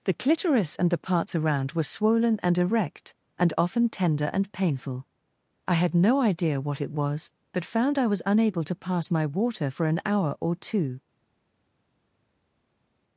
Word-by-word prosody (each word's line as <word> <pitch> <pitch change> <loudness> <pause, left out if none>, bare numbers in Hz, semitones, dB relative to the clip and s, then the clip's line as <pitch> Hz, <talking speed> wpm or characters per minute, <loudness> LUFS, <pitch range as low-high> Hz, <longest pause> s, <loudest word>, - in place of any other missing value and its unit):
The 190 - +2
clitoris 275 - +1
and 175 - +2
the 175 - +1
parts 175 -1 -2
around 150 -4 0
were 165 -1 0
swollen 220 +6 +2
and 175 0 +2
erect, 185 +3 -1 0.2
and 175 -2 +2
often 235 +7 +2
tender 155 -8 0
and 195 +1 -1
painful. 135 -9 -3 0.6
I 180 - +3
had 175 +1 +2
no 215 +11 +5
idea 170 - +1
what 145 +1 -4
it 145 - -3
was, 145 0 -3 0.2
but 180 -2 -3
found 260 +7 +1
I 250 - +3
was 205 -5 -1
unable 205 -4 +2
to 180 +4 -4
pass 175 -1 -3
my 160 -2 +2
water 190 - -1
for 160 +5 -3
an 160 +1 0
hour 205 -8 0
or 170 +1 -1
two. 160 -8 -3
175 Hz, 165 wpm, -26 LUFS, 155-210 Hz, 0.6 s, no